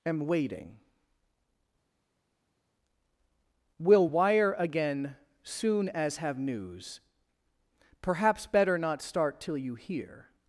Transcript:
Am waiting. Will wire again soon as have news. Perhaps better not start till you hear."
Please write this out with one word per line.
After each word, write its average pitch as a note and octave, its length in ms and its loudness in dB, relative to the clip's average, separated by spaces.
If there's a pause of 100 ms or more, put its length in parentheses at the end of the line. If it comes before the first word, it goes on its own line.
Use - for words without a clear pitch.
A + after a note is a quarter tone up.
Am D#3+ 200 -2
waiting. A2 520 -2 (3000)
Will F3+ 280 8
wire G3 520 2
again D3 580 -2 (280)
soon G#3 440 -2
as D#3 300 -4
have D3 200 -4
news. G2+ 640 -8 (1000)
Perhaps G3+ 460 0
better F#3+ 300 4
not D#3+ 240 -2
start D3 380 -2
till D#3 180 -6
you B2+ 180 -6
hear." - 540 -10 (180)